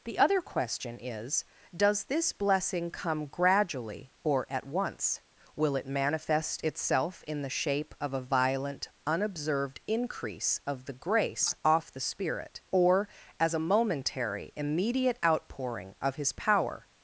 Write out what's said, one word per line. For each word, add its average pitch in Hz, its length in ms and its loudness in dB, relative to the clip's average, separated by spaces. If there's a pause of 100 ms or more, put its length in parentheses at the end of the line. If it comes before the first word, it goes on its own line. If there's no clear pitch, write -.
The - 140 -6
other 339 240 4
question 120 580 -4
is: 117 460 -4 (300)
Does 202 300 2
this 320 260 0
blessing 185 580 0
come 156 360 -2
gradually 143 880 0 (120)
or 139 260 2
at 135 160 -4
once? 147 540 -4 (360)
Will 147 200 2
it - 100 -2
manifest 147 800 0
itself 151 600 0
in 147 180 -4
the 135 80 -4
shape 147 500 -2
of 139 140 -2
a 131 80 -2
violent, 135 680 0 (180)
unobserved 156 800 -2
increase 214 800 -4
of 131 200 -6
the 135 80 -8
grace 165 600 0 (100)
off 156 280 2
the - 80 -10
Spirit - 640 -6 (100)
or 185 360 4 (300)
as 165 140 2
a 160 80 0
momentary, 143 960 0
immediate 220 680 0
outpouring 123 760 -2
of 139 160 0
His 143 160 -2
power 185 540 0 (180)